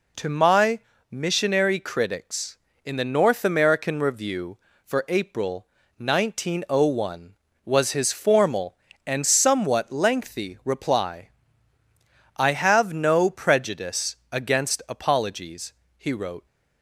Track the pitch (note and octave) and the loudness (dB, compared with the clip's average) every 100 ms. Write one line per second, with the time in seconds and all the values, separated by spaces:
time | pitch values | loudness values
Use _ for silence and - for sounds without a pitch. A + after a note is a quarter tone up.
0 | _ - D#3 D3 E3 F#3+ G#3+ A3+ _ _ | _ -10 -6 2 4 4 2 -2 _ _
1 | _ B2+ D#3+ - G#3 F#3+ G3 F#3+ - - | _ -6 -2 -2 0 2 0 -2 -4 -2
2 | G#2+ F#2 _ - - - _ _ C#3 C3+ | -2 -2 _ -10 -10 -14 _ _ -8 -4
3 | B2+ C#3 G#3 A#3+ G3 E3 D3+ D#3 - D3+ | -2 4 4 4 0 2 2 2 -2 -2
4 | C#3+ A#2 G#2 F#2 F2 G2+ _ _ _ C3+ | -2 -2 -6 -6 -8 -12 _ _ _ -4
5 | C3+ F3+ F#3+ A#2 F#2+ F2+ _ _ _ _ | 0 -2 -2 -4 -4 -6 _ _ _ _
6 | A#2+ D3+ A3 - F3+ F3 - C#3 D3+ B2 | -2 0 0 -4 -4 -4 0 2 2 2
7 | G2+ E2+ F2 _ _ _ - C3+ C3 C#3+ | -4 -8 -16 _ _ _ 0 2 2 -2
8 | B2+ - G#3 G#3+ F#3+ G#2+ F2+ _ _ _ | -4 -2 2 4 4 0 -6 _ _ _
9 | - C3+ C#3+ - C4 C4+ F3 A#2 - C3+ | -6 -4 0 2 4 2 2 0 0 0
10 | G#3 B3+ - - G2 F#2 C3 C3+ - B2+ | 0 0 -4 -8 -8 -6 -4 -4 0 0
11 | F#2 E2+ F#2+ _ _ _ _ _ _ _ | 0 -8 -20 _ _ _ _ _ _ _
12 | _ _ _ - C#3 C#3+ F#3 G#3+ G#3+ D#3+ | _ _ _ 0 0 2 4 4 2 -2
13 | D#3 E3 F3+ - - C3+ B2 G2 F#2 - | 2 4 2 0 2 2 2 -8 -6 -6
14 | - - _ C3 B2 C3 C#3 - - A#2+ | -8 -10 _ -8 0 0 0 -6 -8 -4
15 | - C#3 G#2+ G2 F2 E2+ - _ _ _ | 2 2 0 -6 -14 -12 -16 _ _ _
16 | D3+ A#2 F#2 F2 _ _ _ _ | -6 -6 -8 -10 _ _ _ _